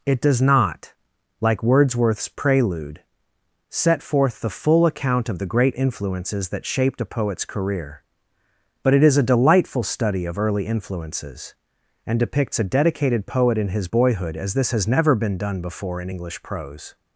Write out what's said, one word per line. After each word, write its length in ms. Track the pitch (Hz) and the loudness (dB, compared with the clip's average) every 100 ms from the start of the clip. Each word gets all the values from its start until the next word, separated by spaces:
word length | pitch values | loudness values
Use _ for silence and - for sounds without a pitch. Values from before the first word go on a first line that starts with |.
It 160 | - 135 | -2 0
does 220 | 147 123 | 2 4
not, 520 | 131 139 98 78 - _ _ _ _ _ | 4 4 4 -2 -20 _ _ _ _ _
like 200 | 113 110 | 0 2
Wordsworth's 640 | 113 135 143 120 117 107 - | 4 4 4 4 2 0 -6
Prelude, 720 | - 143 135 113 85 73 76 _ _ _ _ _ _ _ | -4 0 2 2 -2 -8 -12 _ _ _ _ _ _ _
set 320 | - 165 147 | -2 0 0
forth 400 | - 143 135 - | 0 0 0 0
the 80 | 113 | -6
full 380 | - 151 165 170 | -2 2 4 4
account 420 | - 139 123 117 | 0 -2 0 -2
of 80 | 90 | -4
the 80 | |
great 300 | 92 117 131 | -2 2 0
influences 760 | 123 135 - 101 92 90 101 92 | 2 -2 -2 -4 -4 -4 -6 -4
that 160 | 92 | -6
shaped 360 | - - 131 - | -6 -2 -2 -2
a 40 | |
poet's 400 | 110 - 107 92 | -6 -2 -4 -4
career. 560 | - 104 98 98 71 71 _ _ _ _ _ _ _ _ | -6 -4 -2 -2 -6 -14 _ _ _ _ _ _ _ _
But 140 | 135 | 2
it 80 | 135 | 6
is 140 | 151 135 | 6 6
a 60 | |
delightful 600 | 123 120 135 185 - 131 | 4 4 6 4 2 -4
study 420 | 107 - 110 95 | -4 -2 -2 0
of 140 | 87 87 | -4 -2
early 260 | 107 104 | 0 0
influences, 880 | 90 113 - 92 80 - 73 62 - _ _ _ _ _ - | -2 -4 -4 -6 -6 -8 -10 -14 -18 _ _ _ _ _ -4
and 100 | 113 | -2
depicts 420 | 113 147 135 - | 0 0 -2 -2
a 40 | |
dedicated 640 | 98 131 160 - 143 120 - | 0 2 0 0 -2 -2 -2
poet 320 | 131 123 110 | 0 2 2
in 80 | 101 | -2
his 200 | 101 | -2
boyhood 520 | 92 117 127 101 87 80 | -2 2 2 0 -4 -4
as 160 | 98 | -4
this 180 | 113 127 | -2 0
has 160 | 117 87 | -2 0
never 280 | 135 151 | 2 2
been 220 | 117 107 95 | 2 0 -2
done 240 | 101 95 | -4 -4
before 380 | 87 - 95 90 | -6 -8 -8 -6
in 100 | 90 | -8
English 360 | 92 85 - | -8 -10 -12
prose. 500 | - 95 71 73 - _ _ | -8 -8 -8 -12 -18 _ _